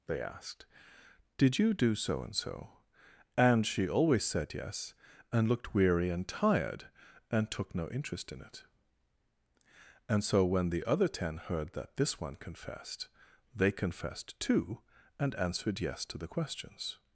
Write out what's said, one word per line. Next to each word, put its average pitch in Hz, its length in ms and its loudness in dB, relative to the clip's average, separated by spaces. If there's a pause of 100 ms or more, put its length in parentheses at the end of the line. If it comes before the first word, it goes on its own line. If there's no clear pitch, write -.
They 76 140 -2
asked, - 440 -12 (720)
"Did 131 220 4
you 220 140 4
do 117 220 2
so 69 280 -2
and 60 120 -12
so?" - 420 -8 (600)
and 120 280 6
she 95 220 2
always 117 380 4
said - 280 -2
yes, - 400 -8 (380)
and 113 160 4
looked 117 260 0
weary 90 360 6
and 87 180 -2
tired, 131 600 0 (440)
and 110 180 2
took - 240 -6
no 82 160 -2
interest - 420 -6
in 67 100 -12
it. - 220 -18 (1500)
And 104 120 4
so 101 220 4
when 90 260 4
the 85 140 0
other 170 240 2
ten 82 300 -4
heard 80 340 -4
that - 240 -10
this - 240 -2
one 71 160 -8
confessed, - 720 -12 (480)
they 98 160 4
confessed, - 680 -6
too, 180 420 0 (360)
and 143 180 0
answered 92 440 -2
yes 78 280 -4
to - 100 -12
the 80 100 -8
questions. - 720 -8 (160)